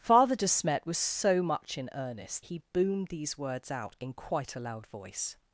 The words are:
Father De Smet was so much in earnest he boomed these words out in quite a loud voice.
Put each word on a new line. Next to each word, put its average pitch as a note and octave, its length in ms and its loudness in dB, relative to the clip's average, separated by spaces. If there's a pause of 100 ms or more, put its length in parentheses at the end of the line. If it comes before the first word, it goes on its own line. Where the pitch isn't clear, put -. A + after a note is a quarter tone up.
Father B3 340 8
De G3+ 120 0
Smet D3+ 360 2
was E3 140 -4
so F#3 460 2
much - 340 -2
in C3 160 -8
earnest A#2+ 500 -8
he E3+ 180 -10 (120)
boomed F#3+ 340 2
these D3+ 320 -6
words C3 320 -6
out A#2+ 280 -6
in B2+ 140 -8
quite - 400 -4
a B2+ 60 -8
loud A2+ 260 -8
voice. - 500 -10 (180)